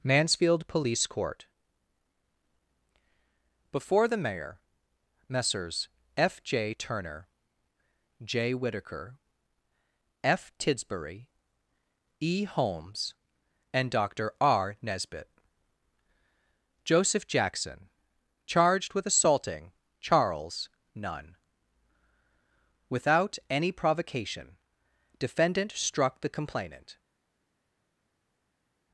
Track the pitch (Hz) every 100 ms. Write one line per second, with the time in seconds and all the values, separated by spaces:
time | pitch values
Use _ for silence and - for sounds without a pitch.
0 | 131 139 165 - 170 170 - - 127 117
1 | - - 85 - - _ _ _ _ _
2 | _ _ _ _ _ _ _ _ _ _
3 | _ _ _ _ _ _ _ 143 - 196
4 | 226 226 127 92 73 - _ _ _ _
5 | _ _ _ 131 - 104 85 - - _
6 | _ - 175 - - 123 107 113 - 110
7 | 87 78 95 _ _ _ _ _ _ _
8 | _ _ 110 120 120 127 123 107 - 73
9 | 92 131 _ _ _ _ _ _ _ _
10 | _ _ 127 180 - _ - 131 - 95
11 | 76 95 123 _ _ _ _ _ _ _
12 | _ _ 160 185 202 - 117 82 87 104
13 | - - _ _ _ _ _ 131 127 117
14 | 101 - 110 _ 143 110 95 104 113 95
15 | - 80 - _ _ _ _ _ _ _
16 | _ _ _ _ _ _ _ _ - 165
17 | 196 214 - 135 95 - - 69 92 _
18 | _ _ _ _ - 175 170 190 - 196
19 | 196 - 175 139 - 78 85 _ _ _
20 | - 165 110 78 80 - - _ _ 110
21 | 101 78 80 87 _ _ _ _ _ _
22 | _ _ _ _ _ _ _ _ _ 127
23 | - 165 202 - _ 135 175 - 165 156
24 | 165 131 101 - 65 90 _ _ _ _
25 | _ _ 127 - 165 180 208 - - -
26 | 131 _ 147 - 147 117 90 69 - -
27 | _ _ _ _ _ _ _ _ _ _
28 | _ _ _ _ _ _ _ _ _